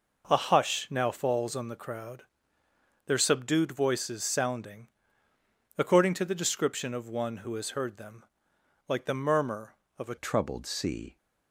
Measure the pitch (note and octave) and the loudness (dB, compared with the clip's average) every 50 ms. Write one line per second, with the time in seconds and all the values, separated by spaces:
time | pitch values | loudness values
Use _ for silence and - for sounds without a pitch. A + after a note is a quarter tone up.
0 | _ _ _ _ _ - D#3 C#3 - - F3+ D3 A#2+ - - - - - C#3 C3 | _ _ _ _ _ 2 2 2 6 6 6 6 6 4 -4 -6 -6 -4 -2 0
1 | B2+ A#2+ - - - C3 B2 A#2+ A#2 A2+ G#2 C3 A#2+ A#2 A#2 - - - A#2 A2+ | 0 0 0 0 0 0 2 2 0 -2 -4 -6 -6 -8 -10 -10 -10 -10 -10 -10
2 | A2+ A2+ B2+ B2+ - _ _ _ _ _ _ _ _ _ _ _ _ _ _ _ | -10 -14 -14 -16 -20 _ _ _ _ _ _ _ _ _ _ _ _ _ _ _
3 | _ - C#3+ B2 - - D3 C3 B2 B2 D3+ D#3+ D#3+ D3+ B2+ C#3 C#3 C3+ B2+ A#2+ | _ 0 2 2 4 4 2 2 2 0 2 2 2 0 0 0 0 2 2 0
4 | - - A#2+ G#2+ - - - D3 B2+ B2 B2+ A#2+ G2+ G#2 G2+ A2 A#2 _ _ _ | -4 -8 -6 -6 -4 -2 0 0 0 0 -2 -6 -10 -14 -16 -18 -20 _ _ _
5 | _ _ _ _ _ _ _ _ _ _ _ _ _ _ _ - D3 - F#3 F3+ | _ _ _ _ _ _ _ _ _ _ _ _ _ _ _ -2 2 8 8 8
6 | F3+ F#3+ F3+ - F#3+ F3 F#3+ E3+ E3+ - - - D#3+ C#3+ - - - B2+ A#2+ B2 | 8 6 2 0 -2 -4 -2 -2 -2 -2 0 2 0 0 0 -2 -6 -4 -6 -6
7 | A#2 A2+ A2+ A#2 A#2 A#2 A2+ G2+ G2+ A#2 A2+ A2 G#2+ - - C#3 C3+ A#2+ G#2 - | -6 -4 -4 -2 -2 -2 -4 -6 -6 -6 -6 -6 -6 -6 -4 -4 -6 -6 -6 -12
8 | G#2+ G#2+ A2 A#2 - _ _ _ _ _ _ _ _ _ _ _ _ - C3+ B2+ | -18 -18 -18 -20 -20 _ _ _ _ _ _ _ _ _ _ _ _ -2 -2 -2
9 | - - C3+ C3+ C#3 D3 D3+ D#3 C#3+ B2 G#2+ G#2+ A2 - _ _ _ _ _ - | 0 -4 -4 -2 2 2 4 4 2 0 -6 -8 -10 -16 _ _ _ _ _ -12
10 | B2 A2+ A#2+ - - - - A2+ E2+ - C2 B1 - - - - - F2+ B1+ A1+ | -10 -10 -8 -8 -6 0 0 0 0 0 -6 -8 -8 -8 -6 -2 -2 -2 -4 -4
11 | A1 - _ _ _ _ _ _ _ _ | -8 -12 _ _ _ _ _ _ _ _